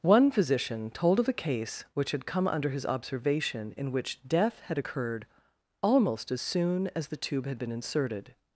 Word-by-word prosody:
One 225 +11 +8
physician 130 - +1
told 175 - +3
of 240 - +3
a 255 - 0
case 120 -8 -3
which 140 -1 -1
had 140 -3 -3
come 185 +1 0
under 150 -4 0
his 140 -1 -4
observation 130 -3 -1
in 140 -1 -4
which 130 0 -3
death 210 - +2
had 165 -4 -3
occurred 115 -5 -4 0.6
almost 200 - +4
as 125 0 -1
soon 180 +4 0
as 165 -4 -5
the 155 - -7
tube 135 -2 -3
had 135 -2 -4
been 120 -1 -5
inserted. 115 -2 -3
140 Hz, 180 wpm, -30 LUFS, 125-180 Hz, 0.6 s, One